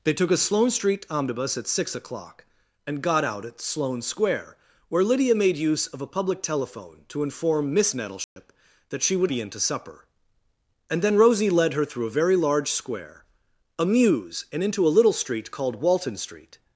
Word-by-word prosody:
They 155 Hz, -, +2 dB
took 180 Hz, +4 st, 0 dB
a 180 Hz, -, +5 dB
Sloane 215 Hz, +8 st, +4 dB
Street 200 Hz, -4 st, 0 dB
omnibus 135 Hz, -3 st, -2 dB
at -, -, -8 dB
six -, -, 0 dB
o'clock, -, -, -12 dB, 0.4 s
and 145 Hz, -1 st, -6 dB
got 160 Hz, -3 st, +2 dB
out 110 Hz, -5 st, -5 dB
at 120 Hz, 0 st, -14 dB
Sloane 130 Hz, -5 st, -3 dB
Square, 195 Hz, -, -2 dB, 0.3 s
where 170 Hz, +3 st, +2 dB
Lydia 250 Hz, +2 st, +3 dB
made 190 Hz, -5 st, +2 dB
use 155 Hz, 0 st, +1 dB
of 135 Hz, -, -14 dB
a 140 Hz, -, -7 dB
public 190 Hz, -1 st, -3 dB
telephone 115 Hz, -, -6 dB
to 145 Hz, -, -4 dB
inform 145 Hz, 0 st, -2 dB
Miss 210 Hz, +3 st, +4 dB
Nettleship 105 Hz, -6 st, -9 dB, 0.4 s
that -, -, -6 dB
she 190 Hz, -, +4 dB
would 185 Hz, 0 st, +1 dB
be 125 Hz, -3 st, -3 dB
in 105 Hz, -3 st, -8 dB
to -, -, -11 dB
supper, -, -, -3 dB, 0.8 s
and 160 Hz, +4 st, -2 dB
then 210 Hz, 0 st, +3 dB
Rosie 215 Hz, -2 st, +6 dB
led 165 Hz, -3 st, +3 dB
her 150 Hz, 0 st, +1 dB
through 120 Hz, -6 st, -6 dB
a 115 Hz, +7 st, -2 dB
very 185 Hz, +3 st, +4 dB
large 150 Hz, -3 st, +1 dB
square, -, -, -5 dB, 0.5 s
a 165 Hz, -, +1 dB
mews, 210 Hz, -, +2 dB
and 155 Hz, +5 st, -4 dB
into 200 Hz, -4 st, +1 dB
a 155 Hz, -, +3 dB
little 225 Hz, -1 st, +7 dB
street 110 Hz, -1 st, -3 dB
called 130 Hz, -5 st, -4 dB
Walton 175 Hz, -, 0 dB
Street. -, -, -10 dB
155 Hz, 195 wpm, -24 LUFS, 135-190 Hz, 0.8 s, little